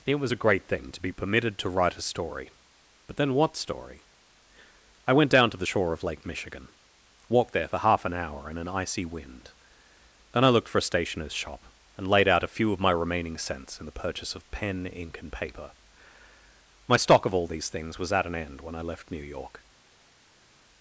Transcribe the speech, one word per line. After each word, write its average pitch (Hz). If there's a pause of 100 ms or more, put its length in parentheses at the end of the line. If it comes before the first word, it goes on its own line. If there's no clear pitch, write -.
'It 143
was 135
a 120
great 101
thing 67
to -
be 95
permitted 104
to 101
write 90
a -
story, 69 (580)
but -
then 143
what 147
story? 64 (1000)
I 131
went 143
down 123
to -
the 90
shore 87
of 82
Lake 82
Michigan; - (640)
walked 117
there 80
for 90
half 104
an 87
hour 76
in 80
an 85
icy 95
wind. 73 (800)
Then 127
I 131
looked 117
for 101
a -
stationer's 85
shop, - (300)
and 95
laid 98
out 90
a -
few 110
of 90
my 95
remaining 85
cents -
in 80
the -
purchase -
of -
pen, 92
ink, 87
and 78
paper 76 (1120)
my 120
stock -
of 101
all 87
these 82
things 80
was 90
at 92
an 87
end 73
when 82
I 82
left 82
New 80
York. 69 (1160)